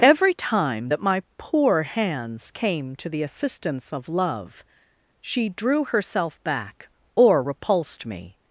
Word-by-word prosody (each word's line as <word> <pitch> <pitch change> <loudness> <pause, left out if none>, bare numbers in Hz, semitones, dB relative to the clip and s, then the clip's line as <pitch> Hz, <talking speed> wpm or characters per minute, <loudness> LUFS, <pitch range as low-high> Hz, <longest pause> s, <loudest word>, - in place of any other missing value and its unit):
Every 310 +9 +8
time 135 - -1
that 150 +3 0
my 190 -1 +1 0.2
poor 275 - +3
hands 135 - -4
came 155 - -2
to 170 - -8
the 155 -1 -3
assistance 155 - -4
of 135 -4 -7
love, 180 +2 -3 0.6
she 235 -4 0
drew 255 +10 +1
herself 200 - -1
back - - -4 0.3
or 235 - +8
repulsed 155 - -1
me. 95 -4 -11
175 Hz, 135 wpm, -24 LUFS, 140-225 Hz, 0.6 s, Every